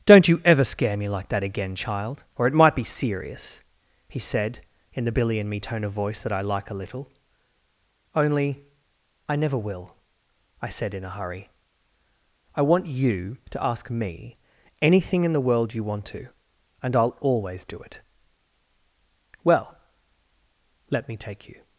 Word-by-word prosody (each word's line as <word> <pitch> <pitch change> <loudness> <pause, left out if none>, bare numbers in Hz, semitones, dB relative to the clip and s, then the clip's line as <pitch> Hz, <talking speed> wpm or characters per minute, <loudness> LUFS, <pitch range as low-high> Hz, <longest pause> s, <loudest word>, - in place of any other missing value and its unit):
"Don't 200 -4 +13
you 170 0 +5
ever 165 -6 +8
scare 110 -3 +1
me 105 0 -4
like 100 -1 -5
that 100 - -1
again, 100 -1 -4
child, 105 +7 -5
or 120 - +2
it 135 - -1
might 160 -1 +8
be 125 - -2
serious," 110 -4 -3 0.5
he - - -7
said 110 +4 -1 0.3
in 125 - -4
the 115 - 0
Billy 115 -2 0
and 105 0 -5
me 105 0 -4
tone 110 +1 -5
of 100 - -4
voice 105 +1 -4
that 110 - -4
I 95 - -1
like 100 +1 -4
a 100 -2 -7
little, 130 +8 -11 1.0
only 145 -2 +1 0.6
"I 150 - 0
never 145 -3 0
will," 95 -5 -9 0.6
I - - -6
said 100 - -1
in 95 -1 -8
a 95 - -10
hurry; 95 0 -9 1.1
"I - - +1
want 175 +5 +4
you 125 - -2
to - - -7
ask 120 +2 -2
me 95 - -7 0.4
anything 175 +2 +5
in 165 - +1
the 140 -3 +1
world 115 -3 +2
you 110 -1 -4
want 105 -1 -6
to, - - -12 0.5
and 125 0 -2
I'll 115 +1 +3
always 100 -10 -2
do - - -11
it." - - -18 1.4
"Well, - - +3 1.1
let - - -3
me 115 - -8
take 105 -2 -13
you - - -22
115 Hz, 170 wpm, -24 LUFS, 100-140 Hz, 1.4 s, Don't